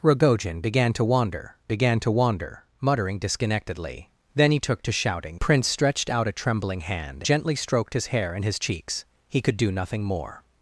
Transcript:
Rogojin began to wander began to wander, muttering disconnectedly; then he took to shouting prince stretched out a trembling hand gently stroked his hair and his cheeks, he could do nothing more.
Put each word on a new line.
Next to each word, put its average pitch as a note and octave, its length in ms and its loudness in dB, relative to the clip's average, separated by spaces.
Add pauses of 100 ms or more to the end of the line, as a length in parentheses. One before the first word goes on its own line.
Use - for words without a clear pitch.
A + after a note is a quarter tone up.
Rogojin A#2+ 600 4
began A#2 300 2
to A2+ 120 0
wander A2 520 0 (120)
began A2+ 300 2
to A#2 120 0
wander, G#2+ 540 0 (160)
muttering A2+ 360 0
disconnectedly; G2 960 -4 (240)
then D3 160 6
he D3 80 4
took - 260 -2
to - 80 -2
shouting F2 500 -4
prince C3 320 4
stretched - 440 0
out A#2 180 0
a G2+ 40 -2
trembling F#2+ 500 -2
hand D#2+ 420 -8
gently D3+ 320 0
stroked - 380 -2
his A#2 140 -2
hair G2 260 0
and G2 100 -4
his G#2+ 160 -2
cheeks, - 460 -6 (240)
he C3+ 120 0
could A2+ 140 0
do G#2 160 2
nothing G2 320 -4
more. F#2+ 400 -4 (180)